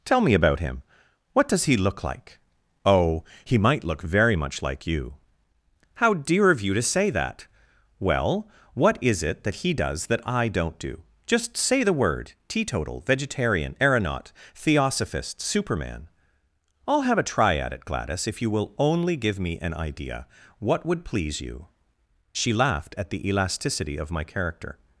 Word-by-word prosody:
"Tell 260 -2 +4
me 205 - +5
about 70 +2 +5
him. 65 -6 -6 0.5
What 280 +1 +5
does 195 -5 +2
he 135 -6 +5
look 100 +1 -1
like?" - - -9 0.5
"Oh, 85 -5 +5 0.2
he - - +3
might - - +4
look 80 -2 -4
very 105 +6 +4
much 70 -5 -4
like - - -6
you." 70 -5 -4 0.8
"How 230 -2 +4
dear 170 +5 +4
of 165 - +4
you 100 -1 -1
to 115 - +1
say 185 +12 +3
that! - - -3 0.5
Well, 210 +2 0 0.2
what 215 +3 +4
is 115 - +2
it - - -4
that - - -5
he - - +1
does 70 +5 -3
that 115 0 -1
I 120 -1 +1
don't 85 -6 -3
do? 80 - -9 0.2
Just 235 0 +1
say 260 0 +3
the 200 - +4
word, 80 - -1
teetotal, 75 - -3
vegetarian, 120 - 0
aeronaut, 120 - +2 0.2
theosophist, 135 -4 +1
superman. 75 - -3 0.8
I'll 290 +2 +3
have 245 -2 +3
a - - +3
try 110 - +3
at 65 -3 -5
it, - - -14
Gladys, 65 - -4
if 110 - -5
you 115 - 0
will 105 -1 -2
only 170 +5 +2
give 105 -8 -2
me 85 -3 -4
an 85 -2 -5
idea 70 -5 -8 0.3
what - - 0
would 170 +1 -2
please 80 - -4
you." - - -12 0.7
She - - +1
laughed - - 0
at - - -7
the - - -6
elasticity 95 -6 -1
of 75 +1 -8
my 80 -3 -3
character. - - -7
105 Hz, 170 wpm, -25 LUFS, -, 0.8 s, me